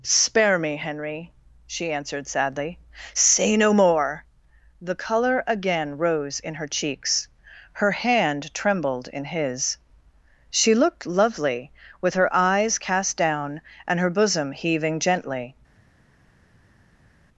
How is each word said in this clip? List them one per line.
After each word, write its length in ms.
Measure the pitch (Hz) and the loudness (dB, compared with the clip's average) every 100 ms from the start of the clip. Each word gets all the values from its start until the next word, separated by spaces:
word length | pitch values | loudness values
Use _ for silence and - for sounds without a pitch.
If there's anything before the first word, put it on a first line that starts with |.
'Spare 540 | - - - 226 214 185 | 0 0 2 4 4 2
me, 200 | 156 147 | 0 -4
Henry,' 540 | 156 151 151 151 170 _ _ - - | -8 -8 -8 -10 -14 _ _ -20 -14
she 240 | - 170 | -8 -4
answered 340 | 147 147 143 | -4 -6 -10
sadly. 540 | 139 143 139 135 151 180 - - - | -4 -2 -2 -2 -8 -10 -20 -20 -8
'Say 420 | - - - 190 | 2 4 4 4
no 160 | 214 214 | 4 6
more!' 540 | 208 185 160 139 156 _ _ _ _ - _ | 6 6 4 0 -6 _ _ _ _ -20 _
The 140 | 175 | -8
colour 480 | 180 - 226 247 254 | -8 -2 0 2 0
again 500 | - 220 185 170 147 | 0 -2 0 -2 -2
rose 440 | 143 170 156 143 - | -2 0 0 -2 -8
in 160 | 165 | -8
her 140 | 156 151 | -10 -8
cheeks; 600 | - 151 135 - - - _ - - - | -4 -4 -4 -4 -4 -4 _ -20 -20 -20
her 180 | - 202 | 0 0
hand 640 | - 240 240 160 143 143 | 0 0 2 2 -2 -8
trembled 560 | - 202 196 139 127 127 | -4 0 0 -2 -4 -6
in 160 | 139 143 | -10 -6
his. 500 | 170 143 127 - - _ - _ _ _ _ _ | -4 -4 -4 -6 -6 _ -20 _ _ _ _ _
She 240 | - 226 | 0 4
looked 320 | 220 330 _ - | 4 4 _ -4
lovely, 680 | 180 226 220 143 123 123 - - - | 2 2 2 -2 -2 -8 -20 -20 -2
with 140 | 180 | -2
her 200 | 175 180 | 2 2
eyes 440 | 180 185 196 220 - | 4 2 2 0 -2
cast 400 | - 190 190 - | -2 -2 -2 0
down 420 | 165 151 143 147 - - - | 0 0 -4 -8 -14 -16 -4
and 140 | 175 | 0
her 100 | 180 | 0
bosom 420 | 175 214 170 139 | 2 2 0 -4
heaving 480 | 139 170 160 156 160 | -4 -2 0 0 0
gently. 580 | 180 180 131 131 123 - _ _ _ _ _ _ _ _ _ _ _ _ _ _ _ _ _ | 0 0 -2 -8 -8 -16 _ _ _ _ _ _ _ _ _ _ _ _ _ _ _ _ _